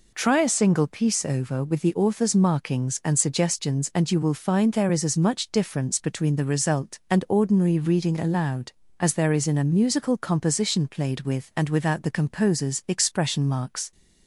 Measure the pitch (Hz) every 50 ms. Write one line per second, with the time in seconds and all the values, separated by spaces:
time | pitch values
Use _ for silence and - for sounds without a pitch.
0 | _ _ _ - - 233 262 302 320 247 - - 214 196 175 156 151 147 - -
1 | 226 226 - - - 156 139 131 127 - 135 131 139 151 165 147 - 170 170 -
2 | 190 220 214 - 233 214 - 196 185 180 160 139 _ - 139 127 127 131 131 -
3 | - 156 151 - - 156 143 - 175 170 - - - 147 135 135 139 - _ 175
4 | 165 - 190 165 151 156 147 - - - 185 196 214 226 214 220 202 190 175 156
5 | 165 151 - 165 165 208 247 - - _ - 220 196 - - 143 131 131 - -
6 | - 156 - - 156 151 147 143 143 135 143 143 - 170 156 139 - - - -
7 | _ _ 185 190 - _ 196 208 220 196 208 190 180 175 170 160 151 160 175 180
8 | 170 170 160 160 170 165 175 180 160 143 131 127 127 - _ _ - - - _
9 | 180 165 - - 160 156 156 151 143 156 151 143 139 147 160 196 226 254 - 294
10 | - 254 254 - - - 175 156 - 165 143 - 214 - - 190 151 135 - -
11 | 143 135 131 127 131 135 135 131 - - _ 156 156 147 151 156 147 160 156 -
12 | - 143 - - 151 147 - - 220 202 170 139 147 135 135 - _ - 180 -
13 | - - _ 196 160 143 - 147 143 139 135 131 127 - _ - - - _ _
14 | _ _ _ _ _